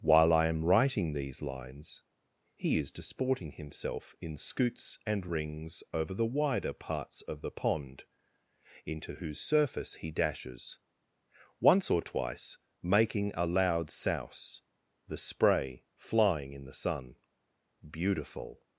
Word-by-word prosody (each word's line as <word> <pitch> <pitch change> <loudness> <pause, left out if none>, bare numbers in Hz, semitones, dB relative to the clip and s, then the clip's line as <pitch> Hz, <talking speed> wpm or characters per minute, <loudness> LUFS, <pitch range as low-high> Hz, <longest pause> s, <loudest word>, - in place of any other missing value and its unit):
While 80 +1 +7
I 80 0 +6
am 80 0 0
writing 95 - +4
these 70 -2 -5
lines 65 +2 -6 0.5
he - - +2
is 70 -3 -3
disporting 130 - -1
himself 75 -1 -5
in 80 -2 -6
scoots 120 - 0
and 105 -4 -1
rings 80 -1 -3
over 80 +3 -1
the 115 +4 +1
wider 140 +3 +1
parts - - -5
of 75 -1 -7
the - - -4
pond, 70 -3 -2 0.8
into 80 -1 -5
whose 80 -5 -5
surface 150 -2 +2
he 80 - -6
dashes, 75 -6 -2 0.8
once 195 +1 +7
or 85 - +4
twice - - -4 0.2
making 100 +2 +3
a 85 +1 +1
loud 85 -2 +2
souse - - -2 0.4
the - - -6
spray 65 -2 +3
flying 85 -12 +2
in 70 0 -10
the 65 - -12
sun 60 -1 -2 0.7
beautiful! 90 +6 -3
80 Hz, 130 wpm, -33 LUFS, 75-100 Hz, 0.8 s, While